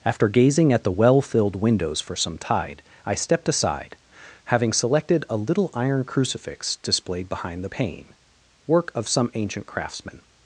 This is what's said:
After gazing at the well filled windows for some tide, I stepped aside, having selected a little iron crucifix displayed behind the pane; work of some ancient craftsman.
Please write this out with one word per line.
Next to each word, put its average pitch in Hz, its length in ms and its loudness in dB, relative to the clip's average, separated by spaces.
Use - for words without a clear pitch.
After 113 240 2
gazing 135 460 6
at 113 100 2
the 98 80 2
well 117 320 6
filled 104 340 0
windows 92 440 0
for - 160 -10
some 82 220 -6
tide, 85 440 -4
I 104 100 -2
stepped - 340 -2
aside, 73 480 -4
having 117 260 2
selected 147 580 0
a 113 60 -2
little 165 380 0
iron 131 320 0
crucifix - 720 -4
displayed 92 500 -6
behind 90 360 -8
the 95 60 -8
pane; - 460 -6
work 165 280 2
of 113 140 -4
some 123 240 0
ancient 104 320 -6
craftsman. - 560 -10